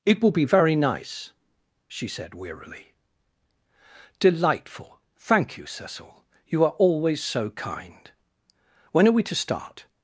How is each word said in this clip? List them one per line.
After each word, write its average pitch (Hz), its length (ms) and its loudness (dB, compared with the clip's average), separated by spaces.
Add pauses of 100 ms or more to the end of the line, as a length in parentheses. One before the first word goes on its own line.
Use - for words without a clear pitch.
"It 214 160 4
will 220 120 4
be 160 140 2
very 160 300 4
nice" 131 560 -2 (560)
she - 200 -10
said 90 260 -12
wearily; 82 600 -14 (1200)
"delightful - 840 0 (160)
thank - 420 0
you, 71 100 -16
Cecil - 580 -16 (220)
you 160 160 2
are 151 160 2
always 160 440 2
so 107 280 -4
kind... - 580 -12 (840)
when 180 140 4
are 233 100 4
we 226 80 2
to - 120 -8
start?" - 480 -8 (200)